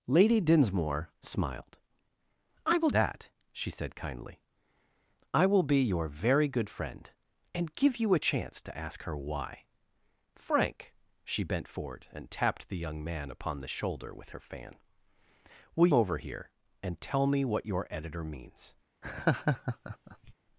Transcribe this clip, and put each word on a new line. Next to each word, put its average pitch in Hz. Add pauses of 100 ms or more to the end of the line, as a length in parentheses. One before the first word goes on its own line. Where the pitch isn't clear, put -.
Lady 208
Dinsmore 92 (100)
smiled. - (880)
"I 339
will 311
that," - (220)
she -
said 73
kindly. 62 (960)
"I 165
will 196
be 139
your 87
very 120
good 120
friend - (420)
and 165
give 269
you 214
a 156
chance -
to -
ask 80
her 80
why. 71 (720)
Frank," - (300)
she -
bent 85
forward -
and 73
tapped -
the 95
young 78
man 76
upon 71
the 67
shoulder 65
with 52
her -
fan, 57 (1040)
"will 170
over 95
here 62 (320)
and 90
tell 139
me 139
what 107
your 98
editor 80
means?" - (1800)